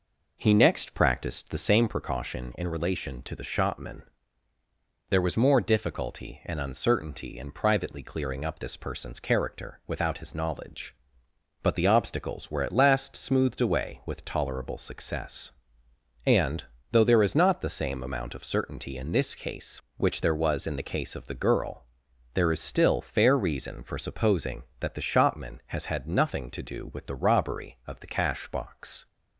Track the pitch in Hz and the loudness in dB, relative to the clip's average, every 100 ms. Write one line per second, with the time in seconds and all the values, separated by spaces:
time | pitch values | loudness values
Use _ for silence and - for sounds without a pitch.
0 | _ _ _ _ 107 104 143 - - - | _ _ _ _ 4 8 8 6 -2 4
1 | 69 64 69 - - 78 - 104 117 78 | 2 2 0 0 0 0 4 4 4 -2
2 | - 62 - - 62 - 87 80 87 95 | -2 -4 -4 -6 -8 -4 -4 -2 -2 -2
3 | - 64 - - - - 98 - 67 57 | -4 -8 -8 -8 -4 0 0 -2 -10 -12
4 | - _ _ _ _ _ _ _ _ _ | -16 _ _ _ _ _ _ _ _ _
5 | _ 95 90 110 131 135 - 110 85 - | _ 2 2 4 4 4 4 2 0 -4
6 | 60 - 58 - - 80 69 65 120 120 | -6 -6 -12 -12 -6 -4 -4 0 2 2
7 | 78 71 62 57 69 - 107 107 - 73 | 0 -8 -10 -8 -10 0 2 2 -2 -8
8 | 65 80 71 67 78 - 60 - - 64 | -8 -4 -4 -2 -4 -6 -8 -6 -6 -6
9 | 62 58 - 113 71 - - - - 82 | -6 -8 0 0 0 -6 -12 -12 -8 -2
10 | 82 - - 80 80 - - - - _ | -2 -2 -6 -4 -4 -4 -10 -12 -14 _
11 | _ _ _ _ _ _ 92 85 90 113 | _ _ _ _ _ _ -2 2 4 4
12 | - 73 - 50 - 73 65 104 139 135 | 2 -4 -6 -8 -4 -2 0 4 4 4
13 | - - - 131 131 - 117 78 71 - | 0 -4 0 2 2 2 2 2 -2 -8
14 | - 76 - 80 69 65 64 60 - 64 | -8 -8 -4 -2 -2 -4 -6 -6 -6 -2
15 | - 71 - - - _ _ _ _ _ | -2 -2 -2 -2 -4 _ _ _ _ _
16 | _ _ - 110 69 80 - - _ 117 | _ _ 2 4 4 -2 -8 -20 _ 4
17 | 110 117 101 151 185 175 - - 71 67 | 6 6 6 4 4 2 -2 -2 -2 -2
18 | 65 62 58 - - 104 - 67 - 65 | -4 -6 -6 -8 -2 -2 -2 -8 -6 -6
19 | 71 107 139 - - 50 - - _ - | -2 0 0 -2 -6 -6 -6 -6 _ -2
20 | 95 - 85 78 80 76 - 69 - 78 | 0 2 0 2 2 2 0 -2 -4 -4
21 | 69 71 - 65 104 107 53 50 _ _ | -4 -6 -6 -2 2 2 0 -8 _ _
22 | _ _ _ - 87 80 - - 160 76 | _ _ _ 0 2 4 2 4 4 2
23 | - - 117 135 95 69 60 52 60 67 | 0 2 4 4 2 0 -4 -6 -6 -4
24 | - - 110 92 67 57 - _ 80 - | -4 0 2 2 0 -6 -12 _ -6 -4
25 | - 127 139 78 62 57 _ 85 - 76 | 0 2 2 0 -12 -12 _ -4 -2 -4
26 | 69 95 156 73 62 - 67 58 53 - | 0 0 0 -2 -6 -8 -6 -8 -8 -10
27 | - 67 95 113 82 52 50 - - - | -8 0 4 4 2 -6 -8 -14 -12 -12
28 | - - 80 - - 67 57 - - - | -6 -2 -2 -4 -6 -6 -6 -8 -4 -4
29 | - _ _ | -4 _ _